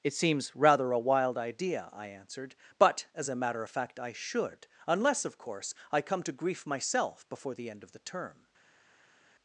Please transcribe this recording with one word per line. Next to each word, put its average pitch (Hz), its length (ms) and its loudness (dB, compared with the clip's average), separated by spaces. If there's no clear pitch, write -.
"It 147 120 0
seems 151 400 0
rather 135 360 6
a 120 140 2
wild 131 320 4
idea," 120 560 -4
I 104 140 -12
answered, 101 480 -14
"but - 340 6
as 143 160 -6
a 131 60 -4
matter 120 280 -2
of 104 60 -8
fact 127 320 -6
I 120 140 -8
should, - 520 -6
unless, 190 400 2
of 135 120 -6
course, - 360 -10
I 147 80 4
come 180 240 -2
to 165 80 -4
grief 160 340 -4
myself 147 640 -2
before 127 260 -8
the 117 160 -8
end 104 140 -14
of 95 80 -20
the - 80 -18
term. - 480 -12